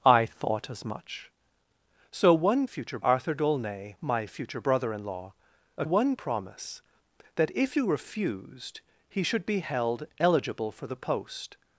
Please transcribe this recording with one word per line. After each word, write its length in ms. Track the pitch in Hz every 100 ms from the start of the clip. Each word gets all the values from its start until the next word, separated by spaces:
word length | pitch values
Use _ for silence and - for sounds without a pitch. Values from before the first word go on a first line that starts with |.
I 200 | 131 120
thought 460 | 113 - - 107 -
as 120 | 117
much: 460 | 113 - - - - _ _ _ _ _ _ _ _
so 240 | - 185
one 320 | 165 175 254
future 360 | 269 - 120 117
Arthur 320 | - 127 -
D'Aulnay, 640 | 143 151 147 110 101 104 101
my 260 | 147 117 107
future 360 | - 120 123
brother 320 | 135 131 123
in 100 | 107
law, 300 | 101 92 95 _ _ _ _ -
a 80 |
one 320 | 156 185 269
promise 720 | 262 156 113 95 - - - _ _ _ _ -
that 160 | - 156
if 240 | - 262
you 120 | 294 233
refused, 960 | 147 - 214 185 95 113 127 - - _ _ _
he 140 | 196
should 240 | 170 226 175
be 140 | 202
held 440 | - 135 117 120 147 _
eligible 520 | 175 160 120 110 110
for 140 | -
the 120 | 117 127
post. 600 | - 120 - - - - _